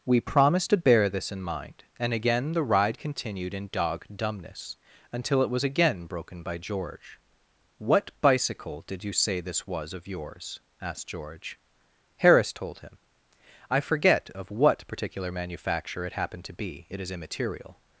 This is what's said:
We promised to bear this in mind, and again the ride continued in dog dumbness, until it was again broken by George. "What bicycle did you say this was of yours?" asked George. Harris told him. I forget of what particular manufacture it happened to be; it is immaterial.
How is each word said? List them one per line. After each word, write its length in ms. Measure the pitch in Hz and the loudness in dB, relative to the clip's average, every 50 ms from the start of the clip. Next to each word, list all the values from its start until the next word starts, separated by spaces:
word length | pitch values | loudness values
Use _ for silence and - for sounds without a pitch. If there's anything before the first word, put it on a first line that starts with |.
| _ | _
We 160 | 131 123 120 | 4 4 4
promised 520 | - - - 147 139 143 165 185 - - | 4 4 4 6 6 6 6 2 4 2
to 60 | 208 | 2
bear 320 | 180 - 131 120 110 104 98 | 4 8 8 8 8 6 4
this 220 | 92 95 - - | 0 -4 -6 -6
in 120 | 101 95 92 | -8 -6 -4
mind, 400 | 90 80 73 69 - - - - _ _ - | -4 -4 -6 -6 -10 -16 -20 -20 _ _ -4
and 120 | 120 120 | -2 -2
again 420 | 117 113 107 120 117 120 131 151 165 | -2 0 2 2 2 2 0 0 -2
the 100 | 170 151 | -2 2
ride 340 | 117 107 98 101 107 113 | 4 4 4 4 2 0
continued 560 | - - 151 143 - - 113 101 95 90 92 95 | -4 -6 -8 -6 -6 -6 -6 -4 -4 -4 -4 -4
in 140 | 98 101 | -6 -8
dog 380 | 98 - 98 87 82 82 85 - - 104 | -6 -2 -2 0 0 -2 -4 -8 -14 -8
dumbness, 600 | 98 113 107 107 98 82 - - - - - - _ _ _ - - _ _ | -4 -4 -4 -4 -6 -10 -12 -14 -14 -14 -14 -16 _ _ _ -20 -20 _ _
until 320 | - 123 120 - 143 131 131 | -8 -6 -2 2 2 2 2
it 60 | 107 | 2
was 120 | 123 123 123 | 0 0 0
again 440 | 135 139 160 170 151 107 87 85 | 0 2 2 2 2 2 -2 -8
broken 340 | 82 92 85 80 - 90 87 | -8 -8 -8 -8 -8 -12 -10
by 160 | 82 90 87 | -8 -8 -8
George. 640 | 85 - - 104 98 90 76 - - - - - _ _ _ _ _ _ _ _ _ _ _ _ | -8 -6 -4 -4 -4 -4 -6 -8 -12 -18 -20 -20 _ _ _ _ _ _ _ _ _ _ _ _
"What 320 | _ 107 113 151 202 - - _ _ | _ 0 2 2 2 2 -2 _ _
bicycle 640 | - 139 131 127 - - 110 - - 87 73 76 - | 4 4 4 4 0 -4 -6 -6 -8 -10 -10 -10 -8
did 160 | - 98 92 104 | -8 -8 -6 -6
you 100 | 101 98 | -2 0
say 280 | - - 110 98 90 | 0 0 0 -2 -4
this 260 | 85 90 85 - - | -4 -4 -6 -6 -6
was 260 | - 90 80 76 80 92 | -4 -6 -6 -6 -6 -10
of 140 | 90 - | -12 -10
yours?" 520 | 95 95 85 76 73 - - - - - - _ _ _ _ | -8 -8 -8 -8 -10 -12 -14 -14 -14 -14 -14 _ _ _ _
asked 260 | 95 87 80 - - | -8 -8 -8 -8 -10
George. 520 | - - 87 76 76 80 - - - - _ _ _ _ _ _ _ _ _ _ _ _ | -10 -8 -8 -8 -10 -12 -12 -12 -14 -14 _ _ _ _ _ _ _ _ _ _ _ _
Harris 340 | _ - 180 165 123 101 - | _ 8 8 8 8 6 2
told 280 | - - 101 85 78 - | -6 -8 -10 -10 -10 -12
him. 180 | - - - _ _ _ _ _ _ _ _ _ _ - - - - _ | -16 -18 -20 _ _ _ _ _ _ _ _ _ _ -20 -20 -20 -6 _
I 100 | 127 139 | -2 -2
forget 500 | - - 160 151 151 190 143 92 _ - | 0 0 -2 4 4 4 4 4 _ -8
of 180 | - 98 92 - | -10 -10 -10 -8
what 380 | 104 110 139 147 107 - - | 0 4 6 6 6 4 -6
particular 440 | - 117 - 110 95 - - 92 90 | -12 -8 -6 -6 -6 -4 -4 -6 -4
manufacture 760 | 90 90 87 87 87 - - 92 85 80 - - - 92 87 | -4 -4 -6 -6 -8 -6 -2 -2 -2 -2 -4 -8 -8 -6 -6
it 80 | 90 - | -6 -4
happened 320 | - 90 - - 85 87 | -4 -6 -6 -6 -12 -12
to 80 | - 90 | -14 -8
be; 340 | - 104 92 73 - 85 _ | -8 -8 -8 -8 -10 -12 _
it 100 | 98 95 | -10 -8
is 120 | 95 87 | -6 -8
immaterial. 680 | 92 87 82 - - - 127 107 85 - - - - _ _ _ _ _ | -8 -8 -8 -10 -6 -4 -4 -4 -4 -8 -12 -16 -18 _ _ _ _ _